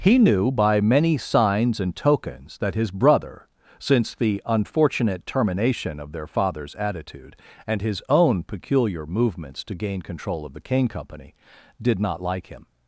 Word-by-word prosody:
He 210 +7 +6
knew 130 - +5
by 105 -4 +3
many 145 +8 +4
signs 110 +1 +2
and 90 -3 -3
tokens 145 -2 -1
that - - -2
his 110 0 -1
brother, 95 +1 +2 0.3
since 130 -5 +1
the 105 -4 0
unfortunate 115 - +1
termination 105 - -1
of 75 0 -12
their 80 -1 -8
father's 75 -5 -3
attitude 80 -10 -7 0.3
and 110 -2 -2
his 105 -4 -2
own 150 - +5
peculiar 105 - -2
movements 85 - -3
to 105 - -8
gain 95 +1 -5
control 80 -1 -7
of 70 - -15
the - - -14
Kane 130 -1 +1
Company, - - -13 0.5
did 120 -4 +1
not 90 -5 -2
like 90 0 -4
him. - - -17
105 Hz, 160 wpm, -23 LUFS, 90-120 Hz, 0.5 s, He